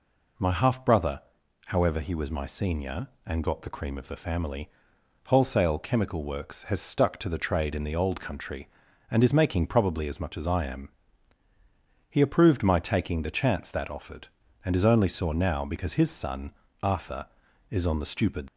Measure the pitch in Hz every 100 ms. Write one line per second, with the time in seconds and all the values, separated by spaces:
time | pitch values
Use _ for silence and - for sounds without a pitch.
0 | _ _ _ _ 92 87 131 127 - 110
1 | 82 69 _ _ _ _ - 92 87 78
2 | 76 82 71 71 71 - 98 78 67 76
3 | 135 _ - 82 80 76 - - 71 69
4 | - 71 - 85 80 71 73 _ _ _
5 | _ _ - 131 127 110 85 76 - 117
6 | 95 82 71 71 71 - - 98 - -
7 | 120 - 92 82 - 90 76 73 76 80
8 | 95 92 - 73 - 69 - _ _ _
9 | _ 113 123 147 156 87 80 120 95 80
10 | 73 73 80 - 78 90 69 65 69 _
11 | _ _ _ _ _ _ _ _ _ _
12 | _ 143 139 - 170 135 98 87 - 98
13 | - 82 76 - 135 92 - 78 71 71
14 | - 73 - _ _ _ 90 90 104 117
15 | 92 - 85 78 92 73 71 82 87 -
16 | 160 - 69 67 71 _ _ _ 98 90
17 | - 67 - _ _ _ _ 104 87 78
18 | 71 - 101 73 67